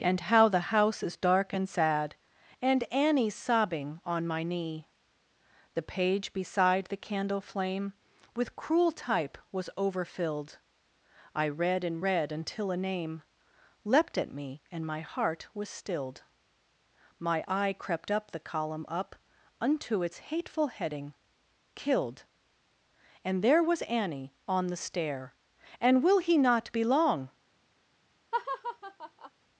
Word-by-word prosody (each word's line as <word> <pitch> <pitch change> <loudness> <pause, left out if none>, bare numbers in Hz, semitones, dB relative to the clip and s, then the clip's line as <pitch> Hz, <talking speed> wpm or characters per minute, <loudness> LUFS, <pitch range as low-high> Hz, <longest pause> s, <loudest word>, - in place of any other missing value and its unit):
And 180 +1 +3
how 220 +5 +8
the 180 -3 +1
house 215 0 +4
is 170 - -3
dark 190 +2 +3
and 190 0 -1
sad, 155 -5 +1 0.4
And 260 0 +3
Annie's 270 -5 +3
sobbing 170 - 0
on 170 -1 -1
my 160 -1 -1
knee! 165 -2 -4 0.9
The 165 - -1
page 190 +3 0
beside 185 0 +2
the 200 - -5
candle 200 0 -2
flame 195 0 -3 0.4
With 245 -1 -2
cruel 335 +2 +3
type 225 - -2
was 185 -1 -4
overfilled; 175 -6 -3 0.8
I 155 0 +2
read 175 +5 0
and 165 -1 -3
read 175 -5 +1
until 185 +6 -4
a 180 - -2
name 170 -4 -4 0.6
Leapt 295 +10 +4
at - - -1
me 140 0 -9
and 165 -2 -5
my 155 0 -4
heart 160 +1 -2
was 205 -1 -5
stilled: 140 -9 -6 0.9
My 170 -1 0
eye 195 +1 0
crept 175 -1 -4
up 210 0 0
the 165 - -7
column 155 0 -4
up 175 +4 -5 0.4
Unto 240 -10 +1
its 175 0 -6
hateful 315 -1 -1
heading: 150 - -6 0.6
Killed. - - -1 1.0
And 190 0 0
there 300 +9 +7
was 340 0 +2
Annie 155 - -3
on 185 -1 +1
the 180 0 -3
stair: 145 -8 -4 0.5
"And 255 +2 +6
will 390 +3 +7
he 340 -2 +4
not 245 -5 +4
be 230 0 +1
long?" 245 - +3
185 Hz, 130 wpm, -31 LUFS, 160-220 Hz, 1.0 s, how